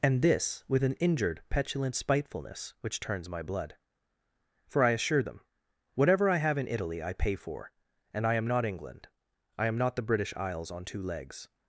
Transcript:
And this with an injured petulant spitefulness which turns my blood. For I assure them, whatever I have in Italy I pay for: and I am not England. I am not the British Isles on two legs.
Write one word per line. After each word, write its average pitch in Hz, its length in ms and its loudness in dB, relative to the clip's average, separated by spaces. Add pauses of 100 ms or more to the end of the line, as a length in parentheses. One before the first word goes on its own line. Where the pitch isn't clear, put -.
And 131 200 4
this - 440 2
with 135 160 4
an 135 100 2
injured 131 560 0
petulant 135 460 0
spitefulness - 840 -2
which - 180 -6
turns 90 300 -6
my 87 140 -6
blood. 85 320 -4 (920)
For 143 180 2
I 120 80 6
assure 131 300 2
them, - 200 -6 (520)
whatever 185 340 4
I 180 100 2
have 151 200 0
in 135 100 -2
Italy 85 360 -4
I 87 100 -4
pay 101 220 2
for: 69 360 -10 (400)
and 107 140 -2
I 113 80 2
am 113 140 0
not 123 180 2
England. 80 440 -8 (500)
I 113 80 2
am 113 100 0
not 127 180 0
the 123 60 -2
British 107 340 0
Isles 87 360 -6
on 87 140 -8
two 98 180 -8
legs. 80 480 -8 (180)